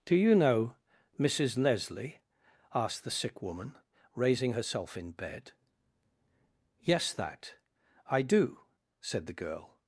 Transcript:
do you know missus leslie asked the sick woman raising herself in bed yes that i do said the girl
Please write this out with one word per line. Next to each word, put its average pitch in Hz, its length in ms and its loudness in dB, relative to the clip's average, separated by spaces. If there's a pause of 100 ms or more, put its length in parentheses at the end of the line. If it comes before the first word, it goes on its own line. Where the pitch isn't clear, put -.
do 175 100 2
you 214 200 6
know 123 400 4 (420)
missus 139 400 0
leslie 123 600 -2 (540)
asked 113 300 -4
the - 80 -8
sick - 300 -6
woman 92 360 -10 (380)
raising 123 380 2
herself 110 440 -6
in 85 160 -10
bed 87 400 -12 (1300)
yes 165 320 0
that - 440 -10 (500)
i 135 140 2
do 156 400 2 (400)
said 82 260 -6
the 87 120 -12
girl 78 360 -10 (140)